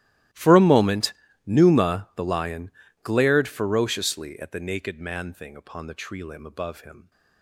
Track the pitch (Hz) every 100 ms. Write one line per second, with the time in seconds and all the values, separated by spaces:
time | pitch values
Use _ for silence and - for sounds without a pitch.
0 | _ _ _ - 160 180 185 131 101 101
1 | - - _ _ - 117 175 147 90 90
2 | 101 - 90 85 82 82 87 _ _ _
3 | - 113 135 147 135 - 104 107 117 -
4 | - - 76 - 80 90 87 95 98 80
5 | 87 87 90 85 71 71 - 85 80 80
6 | - 95 82 76 78 73 87 82 78 -
7 | 90 _ _ _